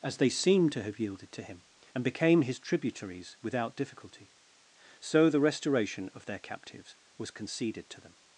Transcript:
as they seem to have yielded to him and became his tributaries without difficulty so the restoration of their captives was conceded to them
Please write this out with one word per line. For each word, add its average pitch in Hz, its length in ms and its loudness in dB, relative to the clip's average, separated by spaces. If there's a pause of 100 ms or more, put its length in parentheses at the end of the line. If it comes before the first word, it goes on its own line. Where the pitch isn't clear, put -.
as 139 140 -6
they 135 120 4
seem 185 420 4
to 127 100 -6
have 104 180 -8
yielded 101 320 -6
to - 120 -12
him 90 180 -16 (320)
and 123 120 -4
became 165 380 4
his 123 160 -4
tributaries 98 840 -6
without 117 320 -4
difficulty - 560 -12 (720)
so 160 280 6
the 147 120 4
restoration 135 720 0
of 120 100 -18
their 101 140 -8
captives - 560 -16 (220)
was 110 140 -8
conceded 107 580 -8
to - 120 -18
them - 140 -20 (220)